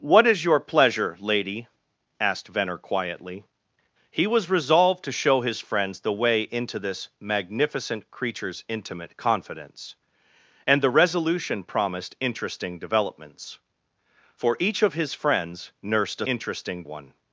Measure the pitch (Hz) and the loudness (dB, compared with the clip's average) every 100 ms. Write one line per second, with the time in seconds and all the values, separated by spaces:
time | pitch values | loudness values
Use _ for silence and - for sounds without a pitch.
0 | 147 196 233 190 170 147 - 160 131 110 | 8 8 8 2 4 2 4 4 4 4
1 | 95 90 101 104 95 104 120 _ _ _ | -2 -2 0 0 0 -8 -12 _ _ _
2 | _ _ 104 95 - 98 95 85 - 98 | _ _ -2 -2 -4 -2 -2 -4 -4 -2
3 | 90 85 90 92 _ _ _ _ _ _ | -2 -8 -10 -12 _ _ _ _ _ _
4 | _ - 208 233 170 185 131 160 185 185 | _ -2 2 2 2 0 4 4 4 2
5 | - - 147 131 120 110 - 104 98 95 | -6 -2 2 2 2 -4 -2 -2 -2 -2
6 | 107 101 120 113 104 120 120 107 98 92 | -4 0 2 2 0 -6 -6 -6 -6 -6
7 | - _ 104 104 90 110 151 139 - 113 | -12 _ -4 -4 -2 -2 -2 -2 -6 -8
8 | _ - 123 - 98 87 - 113 - 87 | _ -8 -6 -4 -8 -8 -8 -8 -8 -12
9 | 85 - 120 107 - 78 76 - - - | -12 -4 -2 -2 -4 -14 -14 -18 -18 -20
10 | _ _ _ _ _ _ - 143 131 131 | _ _ _ _ _ _ 0 2 4 6
11 | 175 175 160 175 - 110 90 117 98 90 | 4 2 -2 -2 -4 -8 -4 -2 0 -2
12 | - - 131 113 101 - 92 87 85 110 | -8 -6 -6 -4 -8 -6 -8 -8 0 0
13 | 101 - 76 71 - - _ _ _ _ | 0 -6 -20 -18 -18 -18 _ _ _ _
14 | _ _ _ _ 120 117 190 208 202 147 | _ _ _ _ -2 0 -2 2 0 0
15 | 151 - 147 110 85 87 - _ 101 110 | -6 -2 0 0 -2 -10 -16 _ 0 0
16 | 101 - 110 120 - 95 - 90 76 76 | 0 -4 -4 -4 -4 -6 -8 -8 -10 -14
17 | 69 _ _ | -14 _ _